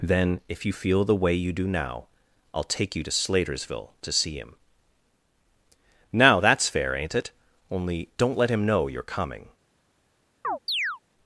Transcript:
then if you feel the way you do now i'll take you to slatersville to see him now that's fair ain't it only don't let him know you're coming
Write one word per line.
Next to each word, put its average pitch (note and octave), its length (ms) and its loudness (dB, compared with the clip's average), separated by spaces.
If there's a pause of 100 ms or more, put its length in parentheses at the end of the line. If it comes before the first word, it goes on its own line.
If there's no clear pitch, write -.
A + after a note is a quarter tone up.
then F2+ 480 2
if - 160 -10
you G2 80 0
feel F#2+ 320 2
the G#2+ 100 4
way F2+ 200 2
you F2+ 180 -2
do F#2 140 -2
now C#2 380 -4 (500)
i'll D#2 80 -2
take - 320 -4
you D#2+ 80 -4
to - 80 -6
slatersville C#2 800 -2 (120)
to D#2 100 -10
see D2+ 260 -2
him A1+ 180 -14 (1600)
now A#2 280 6
that's A2 300 4
fair C2+ 260 -2
ain't D2+ 200 -6
it - 160 -2 (380)
only F2+ 480 -4
don't B2 200 2
let A#2+ 120 4
him G#2+ 160 0
know G2 220 2
you're B1 160 -8
coming C2 480 -8 (1700)